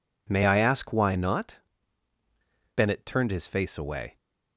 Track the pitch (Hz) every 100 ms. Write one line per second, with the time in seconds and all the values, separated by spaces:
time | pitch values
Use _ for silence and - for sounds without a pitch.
0 | _ _ - 98 101 101 117 131 - 110
1 | 101 95 92 135 - - _ _ _ _
2 | _ _ _ _ _ _ _ - 107 101
3 | - 131 120 92 - 98 92 - 73 71
4 | 60 _ _ _ _